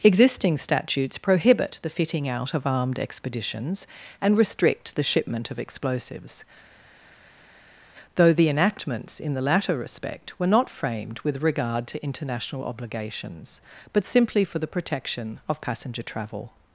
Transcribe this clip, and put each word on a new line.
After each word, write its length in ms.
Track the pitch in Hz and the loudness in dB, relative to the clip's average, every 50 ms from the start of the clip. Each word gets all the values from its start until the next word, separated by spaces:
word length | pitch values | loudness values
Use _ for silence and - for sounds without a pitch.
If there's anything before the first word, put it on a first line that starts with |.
| - | 8
Existing 540 | 214 180 185 240 262 - - - 180 156 | 8 8 10 8 6 6 2 2 2 2
statutes 600 | 139 - - 151 139 - - - 139 135 135 - - | 0 0 0 0 -2 0 -2 -2 0 0 -2 -4 -4
prohibit 600 | - 196 185 175 156 240 247 - - - - - - | 2 2 2 6 6 6 6 6 4 -4 -6 -8 -10
the 60 | 156 | -8
fitting 380 | - - 165 - - 151 143 | -2 -2 -2 -2 -2 -2 -2
out 280 | 135 123 123 123 - - | -2 -2 -4 -4 -2 -2
of 100 | 147 131 | -2 0
armed 320 | 143 131 127 127 127 127 | 2 2 2 2 0 0
expeditions 880 | - 117 - - - - 127 117 117 104 - - 110 120 151 196 - - - - - - - - _ | -2 -4 -6 -6 -8 -8 -6 -6 -4 -6 -6 -6 -6 -4 -4 -4 -6 -6 -10 -16 -20 -20 -20 -8 _
and 160 | - 208 208 | 2 2 4
restrict 600 | 208 214 - - - 180 156 - - _ - - | 4 4 2 2 2 4 2 2 2 _ -6 -2
the 80 | - 143 | -2 0
shipment 480 | - - - - - 117 117 120 - | 2 2 0 0 0 -4 -4 -4 -6
of 80 | 123 117 | -6 -8
explosives, 840 | 120 - - - - 131 127 123 - - - - 90 - - - - _ - - - - - - - - - - - - - - - - - - - - - - - - - - - - - - - _ _ | -8 -8 -8 -4 -2 -2 -2 -2 -4 -8 -12 -12 -10 -10 -12 -12 -12 _ -20 -20 -20 -20 -20 -20 -20 -20 -20 -20 -20 -20 -20 -20 -20 -20 -20 -20 -20 -20 -20 -20 -20 -20 -20 -20 -20 -20 -20 -20 -20 _ _
though 180 | - 175 170 | 6 6 8
the 160 | 160 156 170 | 8 6 4
enactments 720 | 151 143 143 170 208 - - - - 123 107 - - - - | 4 4 4 2 2 2 -2 -6 -4 -4 -4 -6 -8 -10 -6
in 140 | 139 151 143 | -4 -2 -2
the 80 | 131 | 0
latter 340 | 131 139 156 196 - - 165 | 2 2 2 2 2 0 -2
respect 640 | 127 110 - - - - - - - _ - - _ | -2 -2 -6 -8 -8 -8 -8 -8 -10 _ -16 -6 _
were 60 | 180 | 2
not 240 | 180 202 240 - - | 4 4 4 2 0
framed 500 | - - - 131 113 110 104 107 117 - | -6 -4 -4 -2 -2 -4 -6 -8 -10 -4
with 220 | - 151 131 135 | -4 -4 -2 0
regard 460 | 151 160 143 147 127 117 117 120 120 | 0 0 0 0 -2 -2 -2 -2 -4
to 140 | - - - | -4 -8 -6
international 640 | - 143 131 - 147 135 123 113 - - - 131 - | -6 -4 -4 -4 -4 -6 -6 -6 -6 -6 -8 -6 -6
obligations, 960 | - 120 113 123 110 - 113 107 107 - - - 107 85 80 - - - - _ - - - - - | -6 -6 -8 -8 -8 -6 -6 -6 -6 -8 -10 -10 -10 -12 -12 -12 -14 -14 -14 _ -20 -20 -20 -20 -2
but 140 | - 214 185 | 0 0 0
simply 400 | - - 247 240 - - 214 196 | 4 4 4 4 4 2 0 0
for 140 | - - 160 | 0 -2 -4
the 80 | 156 | -4
protection 720 | - - 185 165 - 156 135 - - - - 113 110 113 131 _ - | -2 -4 -6 -4 -4 -6 -4 -4 -6 -6 -6 -6 -8 -10 -8 _ -6
of 100 | 151 - | -6 -4
passenger 420 | - - 117 - - 127 117 - | -2 -4 -4 -4 -6 -8 -8 -8
travel. 520 | 117 - - 113 107 104 - 101 104 113 _ _ _ _ | -8 -6 -6 -6 -8 -6 -8 -10 -10 -10 _ _ _ _